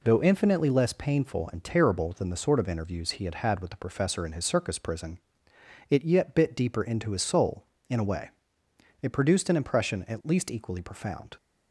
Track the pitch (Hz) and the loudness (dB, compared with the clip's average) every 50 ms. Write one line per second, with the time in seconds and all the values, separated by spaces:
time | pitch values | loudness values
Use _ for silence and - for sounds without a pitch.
0 | _ 117 113 110 - 180 196 - - 202 196 165 156 143 127 131 123 117 - - | _ 6 4 6 6 4 4 4 4 2 4 4 2 2 4 4 2 2 -2 -4
1 | - 147 143 143 127 - - 87 82 - - 85 - - - 170 170 120 92 87 | -2 0 0 0 0 0 -4 -6 -4 -4 -8 -10 -10 0 4 4 4 4 4 2
2 | 80 82 87 - 98 90 87 - - 147 147 127 95 92 85 82 82 85 87 85 | -2 -4 -4 -4 -4 -4 -4 -4 0 2 2 2 2 -2 -4 -6 -6 -6 -8 -6
3 | 82 - - - 101 87 82 - - 113 104 92 92 87 - - - 95 - - | -6 -8 -6 -6 -6 -6 -6 -2 -2 -2 -2 -2 -4 -12 -12 -12 -12 -12 -4 -4
4 | 98 95 - - 85 82 82 87 85 - - 175 - - - - - - 82 82 | -4 -2 -2 -4 -6 -6 -6 -6 -4 0 0 0 0 -2 -8 -6 -6 -6 -6 -6
5 | - 80 85 - _ _ _ _ _ _ _ _ - - - - - _ 143 139 | -8 -12 -14 -14 _ _ _ _ _ _ _ _ -20 -20 -20 -20 -2 _ 0 2
6 | - 160 175 185 - - - 165 160 156 120 - 127 117 - 113 98 113 113 110 | 2 4 2 2 2 2 2 2 2 2 2 -2 -2 0 0 -2 -2 -2 -2 -2
7 | - 110 101 90 - - - 175 120 82 - - _ _ _ _ _ _ 127 117 | -2 -2 -4 -4 -2 0 2 2 2 2 0 -8 _ _ _ _ _ _ -2 -2
8 | 107 196 90 - - - _ _ _ _ _ _ _ _ _ _ _ _ _ _ | 0 0 -2 -4 -6 -12 _ _ _ _ _ _ _ _ _ _ _ _ _ _
9 | - 131 - - 135 147 180 190 - - 175 156 127 - - 117 107 - 110 95 | -6 -4 0 2 4 4 4 2 4 2 0 0 0 2 0 0 2 0 -4 -4
10 | 87 - 113 113 - 156 170 185 - - 120 110 - - 92 90 87 - 98 - | -4 -6 -8 -8 -2 0 0 0 0 -4 -8 -8 -8 -6 -8 -8 -8 -10 -14 -8
11 | - 107 - - - - - - _ _ _ _ _ _ | -8 -8 -8 -8 -12 -16 -20 -20 _ _ _ _ _ _